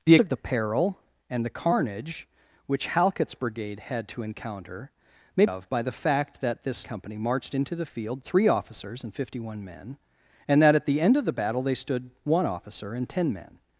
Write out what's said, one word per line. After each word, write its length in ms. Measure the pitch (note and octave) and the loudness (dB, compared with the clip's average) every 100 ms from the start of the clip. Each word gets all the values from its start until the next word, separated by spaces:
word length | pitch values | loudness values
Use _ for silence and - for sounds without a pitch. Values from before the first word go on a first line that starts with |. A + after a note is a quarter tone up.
The 100 | - E3 | 8 8
of 100 | F3+ | 8
the 80 | C3 | -2
peril 600 | - B2 G#2+ A2+ F#3+ F#3+ _ _ _ | -2 -2 0 0 0 -2 _ _ _
and 140 | B2 | -4
the 60 | A#2 | -4
carnage 760 | - E3+ F#3+ B2 G2+ D3+ - - _ _ _ - | -2 0 2 0 -4 -10 -14 -16 _ _ _ -4
which 200 | C#3 - | -4 0
Halkett's 460 | E3+ F#3+ - E3+ | 2 2 2 -4
brigade 460 | - A#2+ A2 G#2 G#2 | -2 -4 -4 -8 -8
had 280 | - B2 G#2+ | -6 -6 -6
to 140 | - | -8
encounter, 680 | G#2+ G#2 A#2 G2+ F2+ F#2 C3+ _ _ _ _ - | -8 -8 -10 -10 -10 -12 -14 _ _ _ _ 2
may 80 | |
of 240 | G3+ F#2+ - | 2 2 -4
by 140 | B2 | -2
the 80 | A#2+ | -2
fact 500 | - E3 C#3 C#3+ - | -2 0 2 -2 -4
that 220 | B2 A2+ | -4 -2
this 240 | C#3 A#2+ | -6 -6
company 360 | - G#2 - G#2+ | -8 -10 -10 -4
marched 360 | A2+ C3 - | -2 -2 -2
into 220 | C3+ C#3 E3+ | -4 -4 -4
the 80 | |
field 400 | E3 - G#2+ C3 | -6 -6 -8 -8
three 240 | - F#3 G#3+ | 0 4 4
officers 560 | A2 - - G2+ B2 | 2 -2 -12 -10 -10
and 100 | A2 | -8
fifty 240 | - C3 B2 | -6 -6 -6
one 240 | A2+ G#2+ | -8 -8
men, 360 | F#2+ E2 F#2+ C#3 _ _ _ _ - | -12 -12 -14 -16 _ _ _ _ 4
and 140 | C#3+ | 8
that 120 | D#3 | 8
at 120 | D3+ - | 6 2
the 140 | C#3+ | 2
end 180 | F3 C4+ | 4 4
of 80 | G#3+ | 2
the 80 | |
battle 280 | A#2 G#2 A#2+ | -2 -2 0
they 120 | C3+ | -2
stood 360 | C3 - B2+ B2+ _ | -4 -2 -4 -6 _
one 220 | D3+ E3 D3 | 0 0 0
officer 480 | F2 - - G#2 | -4 -8 -12 -8
and 140 | A#2+ B2+ | -6 -4
ten 240 | - E3 | -2 -2
men. 260 | G2 - - _ | -4 -10 -20 _